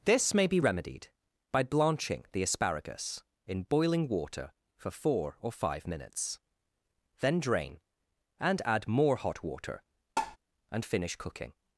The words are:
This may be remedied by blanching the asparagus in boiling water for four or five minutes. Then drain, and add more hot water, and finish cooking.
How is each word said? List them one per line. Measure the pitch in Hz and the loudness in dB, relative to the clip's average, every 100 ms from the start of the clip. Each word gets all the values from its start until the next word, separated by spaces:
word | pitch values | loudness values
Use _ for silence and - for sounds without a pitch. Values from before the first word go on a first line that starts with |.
This | - 247 - | 4 4 4
may | 202 190 | 4 4
be | 185 | 4
remedied | 135 90 76 65 - _ _ _ _ | 4 2 -6 -12 -18 _ _ _ _
by | 131 | 0
blanching | 127 147 156 156 - 71 - | 2 4 4 2 -2 -4 -4
the | 95 | -2
asparagus | 92 - 98 76 - - - - _ _ - | -2 0 0 -2 -6 -10 -10 -12 _ _ -6
in | 95 | -6
boiling | 90 147 165 170 147 | 0 2 4 2 0
water | 95 73 - 69 _ _ _ | -2 -2 -8 -12 _ _ _
for | 98 | -10
four | - - 92 73 - | -2 0 0 -2 -6
or | 113 | -10
five | - 85 73 87 | -4 -4 -2 -6
minutes. | 80 60 - - - _ _ _ _ _ _ _ _ | -8 -8 -8 -8 -10 _ _ _ _ _ _ _ _
Then | - 170 | 0 2
drain, | 135 101 69 76 _ _ _ _ _ _ | 2 0 -2 -12 _ _ _ _ _ _
and | 165 190 | -2 0
add | 120 110 107 | 0 0 2
more | 120 151 123 | 2 4 2
hot | 92 - | -2 -4
water, | 82 65 - 50 _ _ _ - - - _ _ _ | -8 -8 -10 -12 _ _ _ -4 -4 -12 _ _ _
and | 110 - | -8 -2
finish | 101 87 - | -2 -2 -6
cooking. | 82 - 62 _ _ | -10 -10 -14 _ _